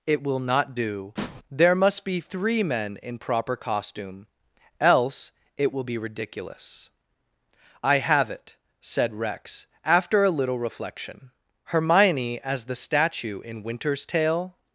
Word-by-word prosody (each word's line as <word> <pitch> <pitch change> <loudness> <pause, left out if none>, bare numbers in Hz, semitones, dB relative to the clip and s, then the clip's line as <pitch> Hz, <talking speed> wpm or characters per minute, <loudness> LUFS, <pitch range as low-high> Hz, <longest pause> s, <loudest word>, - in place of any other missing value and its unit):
It 150 -2 +1
will 135 -2 -1
not 130 +1 0
do. 105 -4 -5 0.4
There 170 +6 +6
must 200 +2 +4
be 185 -2 -2
three 215 +5 -1
men 110 - -3
in 120 -1 -9
proper 120 +2 -2
costume, 100 -3 -5 0.5
else 125 +3 +4 0.2
it 140 - +1
will 135 -1 -3
be 120 -2 -5
ridiculous." 110 -1 -7 0.9
"I - - +5
have - - +3
it," - - -12 0.2
said 115 -2 +1
Rex, 110 -2 -4 0.2
after 195 +3 +5
a 185 -4 +3
little 130 -3 -1
reflection. 120 +2 -8 0.4
"Hermione 160 - +4
as 135 -3 -3
the 125 0 -5
statue 125 - +1
in 115 -2 -11
Winter's 140 +5 -2
Tale? 170 +3 0
130 Hz, 135 wpm, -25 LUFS, 115-165 Hz, 0.9 s, There